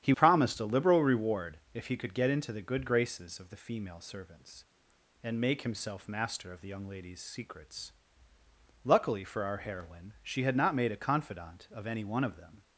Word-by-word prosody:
He 135 - +5
promised 145 -3 +7
a - - -2
liberal 155 - +5
reward 110 - +1 0.2
if 115 - -9
he 130 - -1
could - - -8
get 125 0 +3
into 140 -4 -1
the 110 -1 -8
good 130 +5 -3
graces 120 -9 0
of 95 -1 -19
the - - -14
female 100 -7 -9
servants, 95 +1 -15 0.6
and 115 0 -4
make 135 +3 +1
himself 105 -4 -6
master 105 -4 -4
of 90 - -16
the 95 - -13
young 100 0 -10
lady's 90 -2 -12
secrets; - - -11 0.9
luckily 95 - +4
for 105 +2 -5
our 100 +1 -4
heroine, 90 -1 -11
she 130 - -3
had 130 0 +1
not 140 +1 +4
made 120 -3 +2
a 105 - -6
confidant 100 - -3
of 110 -1 -12
any 115 -1 -4
one 115 +6 -1
of 105 - -4
them. - - -22
110 Hz, 195 wpm, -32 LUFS, 95-130 Hz, 0.9 s, promised